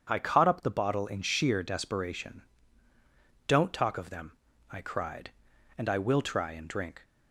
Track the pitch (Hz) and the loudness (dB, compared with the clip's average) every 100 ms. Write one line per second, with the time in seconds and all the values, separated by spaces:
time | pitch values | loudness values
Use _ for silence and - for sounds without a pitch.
0 | - 110 - 147 175 175 - 104 101 101 | -2 -2 4 6 6 4 0 0 0 0
1 | 104 101 - - 147 101 92 95 - 101 | -2 -4 -2 0 2 2 0 -6 -2 -4
2 | 90 - - - - _ _ _ _ _ | -4 -6 -12 -16 -20 _ _ _ _ _
3 | _ _ _ _ - 139 180 - 117 - | _ _ _ _ 4 4 4 0 -2 -2
4 | 87 90 78 _ _ _ _ 95 - 101 | -10 -12 -12 _ _ _ _ -14 -6 -4
5 | 85 78 - _ - _ _ - 107 98 | -4 -8 -16 _ -20 _ _ -6 0 0
6 | 101 139 - 101 82 80 80 104 85 - | 4 2 2 -2 -4 -8 -8 -6 -6 -12
7 | _ _ _ | _ _ _